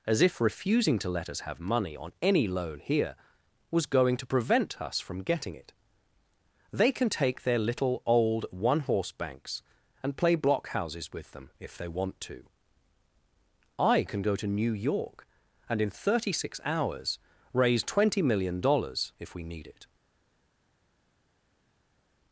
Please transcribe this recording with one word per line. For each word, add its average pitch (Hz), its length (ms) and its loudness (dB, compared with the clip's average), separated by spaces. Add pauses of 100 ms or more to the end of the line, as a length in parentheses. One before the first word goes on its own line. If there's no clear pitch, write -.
As 113 160 4
if - 180 2
refusing 185 580 2
to - 100 -4
let 85 200 -4
us 73 120 -8
have 76 180 -10
money 90 360 -2
on 73 160 -10 (100)
any 170 260 4
loan 85 360 -4
here 113 320 -2 (540)
was 165 160 0
going 127 320 4
to - 80 -10
prevent 143 560 0
us - 180 -6
from 92 220 -8
getting 101 340 -4
it! 64 200 -18 (1000)
They 240 200 4
can 247 180 0
take - 340 0
their 120 140 2
little 123 480 0
old 113 440 4
one 120 320 2
horse 110 300 0
banks - 500 -10 (400)
and 139 140 -4
play 170 200 4
blockhouses 92 760 -2
with 82 200 -10
them 67 180 -14 (100)
if - 180 -14
they 90 100 -6
want 92 340 -4
to. 64 220 -12 (1300)
I 170 280 2
can 101 160 -4
go 101 140 2
to 101 120 -4
New 107 240 0
York 120 560 -4 (400)
and 110 140 0
in 107 80 2
thirty 220 420 0
six - 320 -6
hours 131 560 -4 (320)
raise 123 320 4
twenty 208 380 2
million 95 400 2
dollars 104 580 0
if - 160 -12
we 85 80 -8
need 82 240 -10
it." - 220 -20 (2500)